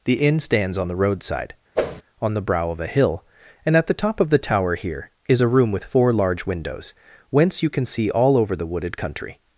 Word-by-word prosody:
The 125 +2 +1
inn 145 +2 +4
stands 105 - 0
on 95 -2 -2
the 90 - -5
roadside, 100 -1 -2 0.7
on 110 -1 -1
the 105 - -1
brow 85 -3 -1
of 85 0 -8
a 80 - -4
hill, - - +1 0.4
and 160 +1 +4
at 165 - +4
the - - +1
top 210 0 -2
of 165 -6 +3
the 145 - +6
tower 95 -8 0
here - - -8 0.2
is 125 -2 +5
a 120 - +5
room 125 -2 +4
with 95 - -4
four 125 -2 +3
large 95 -5 0
windows, 90 -5 -6 0.4
whence 160 +7 +3
you 160 - +3
can 140 -3 -2
see 115 -3 -1
all 130 +3 +4
over 110 -5 +1
the 85 -1 -6
wooded 85 0 -6
country. - - -8
110 Hz, 225 wpm, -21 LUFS, 90-135 Hz, 0.7 s, the